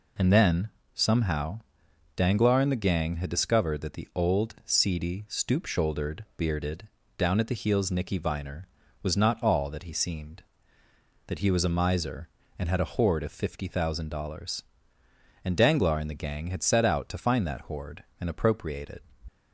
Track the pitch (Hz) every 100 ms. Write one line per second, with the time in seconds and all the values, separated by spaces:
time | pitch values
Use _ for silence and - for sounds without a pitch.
0 | _ - 92 104 98 85 110 _ _ -
1 | - 117 101 76 76 107 - _ _ _
2 | _ - 92 101 120 127 139 127 98 85
3 | 80 85 85 85 - 113 85 73 76 -
4 | - 90 87 98 113 - - - 104 85
5 | 87 92 107 - - 160 - - 78 76
6 | 73 78 - - 80 76 73 80 - _
7 | _ - 90 98 113 117 107 101 95 90
8 | 90 95 82 73 71 73 92 _ _ _
9 | 92 90 110 117 117 82 71 76 85 78
10 | 87 80 76 80 _ _ _ _ _ _
11 | _ _ - 92 98 90 87 85 90 92
12 | 78 71 85 _ _ - 82 90 87 -
13 | 113 80 76 - 98 - 92 92 80 80
14 | 78 78 76 78 85 - _ _ _ _
15 | _ _ _ _ 95 90 120 156 90 78
16 | 78 76 76 76 85 90 - 117 110 76
17 | - - 120 123 87 62 - 73 73 80
18 | - _ 85 - 113 110 80 71 73 -
19 | - - - _ _